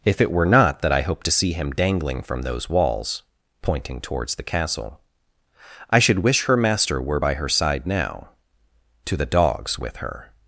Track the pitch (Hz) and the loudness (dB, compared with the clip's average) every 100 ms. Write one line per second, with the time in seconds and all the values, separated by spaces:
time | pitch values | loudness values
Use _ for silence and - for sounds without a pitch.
0 | 107 95 117 87 85 123 98 69 78 69 | 2 0 0 2 6 6 4 2 0 0
1 | - - 87 - 95 80 71 71 92 95 | 0 -4 -2 0 0 -2 -4 0 0 0
2 | 71 64 - 64 64 60 - 87 76 53 | -2 -6 -6 -6 -4 -6 0 2 2 0
3 | 52 - _ _ _ _ - 76 - 64 | -6 -10 _ _ _ _ -2 -2 -4 -10
4 | - 67 58 - - 85 80 - 55 - | -6 -6 -4 -6 -4 -2 -2 -4 -8 -14
5 | _ _ _ _ _ _ - - - 120 | _ _ _ _ _ _ -20 -20 2 4
6 | - 98 107 139 - 127 110 107 - 67 | 4 4 2 2 2 2 2 0 0 -2
7 | 65 73 73 69 71 - 78 71 76 95 | 0 0 0 0 -2 0 0 0 -2 -2
8 | 55 - - _ _ _ _ _ _ _ | -2 -8 -16 _ _ _ _ _ _ _
9 | - 78 71 87 80 - - - 58 - | -6 -2 2 4 4 2 -6 -6 -6 -6
10 | - - - _ | -10 -10 -16 _